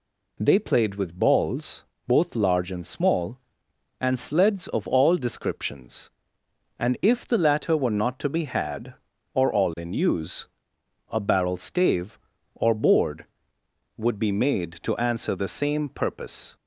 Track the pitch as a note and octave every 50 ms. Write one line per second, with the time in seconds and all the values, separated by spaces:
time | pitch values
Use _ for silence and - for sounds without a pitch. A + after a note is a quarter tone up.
0 | _ _ _ _ _ _ _ _ A2 B2+ E3+ G#3 D3 - D3+ B2 A2+ G#2 G2 G2+
1 | G2 E2+ F2 F2+ G#2+ C3 C#3+ A2 E2 D#2 G#2+ D3 D3+ - - - _ _ _ _
2 | _ - B2 C#3+ F3 - - A#2 G2+ F#2 F2+ F2+ F2+ F2+ F#2+ F2+ F2 - - -
3 | - F#3+ C3 F2+ F2 F#2+ B2 _ _ _ _ _ _ _ _ _ _ _ _ _
4 | - B2+ B2+ B2 - - D3+ D#3+ F#3+ G#3+ G#3 F#3 - - - A2 - - B2+ C3
5 | C3 D#3+ F3+ D#3+ B2 A#2+ - - - G2 E2+ _ - - - C2+ B1 A#1 - -
6 | - - _ _ _ _ _ _ _ _ _ _ _ _ _ - A#2+ B2 B2+ -
7 | - G#3 B3 - - - B3+ G3+ E3 D3+ C#3+ D3+ - - E3 D3+ C#3 A#2+ G#2+ G#2
8 | G#2+ B2 C3 _ - C#3 C#3+ E3+ D#3+ B2+ - G#2+ D#2+ D2+ D2 C#2 - C3 - _
9 | _ _ _ _ _ _ _ B2+ C3 C3 - G#2 F#2+ F2 E2 E2 E2+ E2+ F#2 B2+
10 | F3+ F#3 A2+ E2 D#2 E2 - - - _ _ _ _ _ _ _ _ _ _ _
11 | _ _ - A2 G2+ G2+ G2+ F#2+ F2+ F2+ F2+ F2 - - _ F3+ F#3 E3 G2+ F2
12 | F2+ G#2 - _ _ _ _ _ _ _ _ - A#2 A2+ A2+ G#2+ A#2 F3 G3+ B2+
13 | F2 D#2 D2+ D2+ - _ _ _ _ _ _ _ _ _ _ _ _ _ _ -
14 | G#2+ A#2+ A2 G2+ A2 G#2 G2 G2+ B2 C#3+ C3 G2 F2 E2 F2 - - - G#2 -
15 | A#2+ A#2+ A#2 A2+ - - G2 F2+ G2 F#2+ - - D3 D3 D3 D3+ D3+ C#3 _ -
16 | B2 F#2 - - C2+ - - - - - - _ _